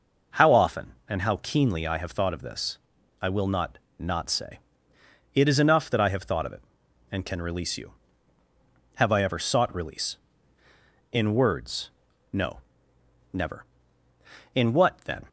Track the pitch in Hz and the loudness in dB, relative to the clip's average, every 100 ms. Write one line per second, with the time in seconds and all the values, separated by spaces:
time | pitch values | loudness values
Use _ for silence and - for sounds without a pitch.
0 | _ _ _ - 156 120 85 - - - | _ _ _ 4 6 8 6 0 -14 -20
1 | - 98 101 98 - 151 131 82 80 82 | -6 -2 0 -2 -2 2 2 0 -2 -4
2 | 85 - 95 80 62 57 - - _ _ | -4 -2 -2 -2 -10 -8 -8 -10 _ _
3 | _ _ 92 101 98 95 85 - _ - | _ _ -4 -2 0 0 -2 -8 _ -10
4 | 82 85 - - - - _ _ _ _ | -4 -4 -4 -6 -8 -18 _ _ _ _
5 | - _ _ 135 143 139 151 160 - 113 | -20 _ _ 2 2 4 4 4 2 0
6 | 101 98 - 82 67 50 _ _ _ _ | 2 0 -2 -4 -4 -10 _ _ _ _
7 | _ 98 95 90 85 87 85 - - - | _ -8 -6 -6 -4 -6 -6 -8 -12 -20
8 | _ _ _ _ _ _ _ _ _ - | _ _ _ _ _ _ _ _ _ 0
9 | 113 104 95 85 - 127 120 90 78 - | 2 4 2 -2 -2 0 0 -2 -8 -8
10 | - - _ _ _ _ _ _ _ _ | -10 -10 _ _ _ _ _ _ _ _
11 | _ 120 107 107 123 73 57 - - _ | _ 0 2 2 2 0 -6 -10 -10 _
12 | _ _ _ 98 80 - _ _ _ _ | _ _ _ -4 -4 -6 _ _ _ _
13 | _ _ _ 92 80 - - _ _ _ | _ _ _ -6 -6 -8 -18 _ _ _
14 | _ _ - - - 131 117 131 180 - | _ _ -20 -20 -4 0 2 4 4 2
15 | - 57 - | -10 -10 -10